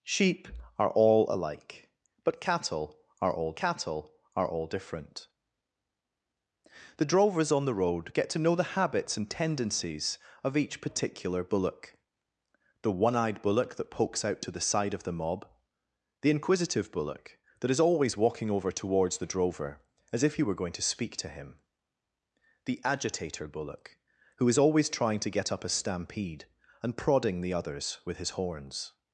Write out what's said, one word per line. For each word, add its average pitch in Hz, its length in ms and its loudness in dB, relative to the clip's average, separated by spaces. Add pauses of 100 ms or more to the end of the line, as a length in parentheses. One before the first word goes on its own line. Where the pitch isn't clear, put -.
Sheep - 440 2 (320)
are 104 100 4
all 110 420 8
alike, 80 580 -6 (340)
but - 180 0
cattle 82 580 -2 (220)
are 92 120 2
all 80 240 -2
cattle 85 580 -4 (220)
are 95 120 0
all 82 200 -4
different. - 600 -10 (1700)
The 156 80 2
drovers 170 480 4
on 139 120 2
the 131 100 2
road 87 380 0
get - 180 2
to - 80 -2
know 165 160 4
the 170 200 -2
habits 170 420 0
and 104 140 -4
tendencies 110 880 -4 (240)
of 135 140 0
each - 240 -2
particular - 600 -4
bullock - 500 -2 (880)
the 110 100 0
one 104 240 4
eyed 113 260 0
bullock 104 360 0
that - 120 -6
pokes - 340 -2
out 104 200 -2
to - 80 -8
the 87 100 -8
side 101 320 0
of 95 120 -8
the 90 80 -4
mob, 85 340 -4 (760)
the 143 80 4
inquisitive 151 640 0
bullock - 480 -6 (220)
that 123 100 0
is 131 100 4
always 160 340 4
walking 110 360 0
over 95 200 0
towards 95 460 0
the - 80 -6
drover 85 560 -4 (320)
as 120 100 0
if 147 120 2
he 156 80 0
were 104 100 0
going 87 200 -4
to - 100 -8
speak - 340 -4
to - 120 -8
him, 71 280 -14 (1080)
the 123 200 -4
agitator 104 600 -4
bullock 73 500 -12 (400)
who 123 100 4
is 120 120 6
always 151 280 6
trying 107 320 0
to 104 120 -4
get 98 200 -2
up 95 140 -4
a 90 40 -4
stampede 90 760 -4 (380)
and 117 140 -4
prodding 117 440 2
the 90 140 -2
others 73 500 -6
with 87 140 -6
his 87 120 -6
horns. 78 640 -8 (180)